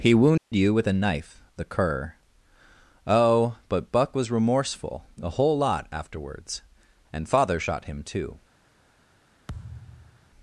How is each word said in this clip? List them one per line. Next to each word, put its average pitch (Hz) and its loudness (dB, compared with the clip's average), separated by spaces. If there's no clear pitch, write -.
"He 117 6
wounded 117 4
you 101 4
with 110 0
a 95 0
knife? 95 -4
The 85 -8
cur!" 78 -4
"Oh, 117 2
but 92 -2
Buck 131 0
was 123 -2
remorseful 120 -2
a 85 -6
whole 143 2
lot 117 -2
afterwards, 76 -10
and 78 -6
father 95 2
shot - -6
him 73 -10
too. 76 -6